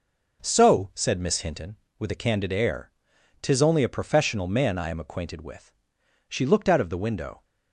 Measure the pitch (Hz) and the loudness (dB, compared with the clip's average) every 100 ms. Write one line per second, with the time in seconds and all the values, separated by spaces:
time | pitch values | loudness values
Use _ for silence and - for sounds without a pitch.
0 | _ _ _ _ - - 233 113 95 - | _ _ _ _ -2 6 6 6 0 -4
1 | - 95 87 - 82 78 82 107 _ _ | -2 0 -2 -4 -6 -8 -12 -14 _ _
2 | 104 98 120 104 92 92 113 64 60 _ | -6 -2 0 0 -2 -2 -2 -2 -12 _
3 | _ _ _ _ - 131 151 165 117 - | _ _ _ _ -2 4 4 4 0 -2
4 | - 151 - 107 90 107 135 90 82 82 | 0 2 2 -4 -2 0 0 -2 -4 -6
5 | 78 - 85 82 78 60 _ _ _ _ | -8 -8 -8 -10 -14 -16 _ _ _ _
6 | _ _ _ - 131 214 202 165 92 87 | _ _ _ -4 2 2 4 2 2 -2
7 | 110 110 67 - _ _ _ | -4 -4 -6 -12 _ _ _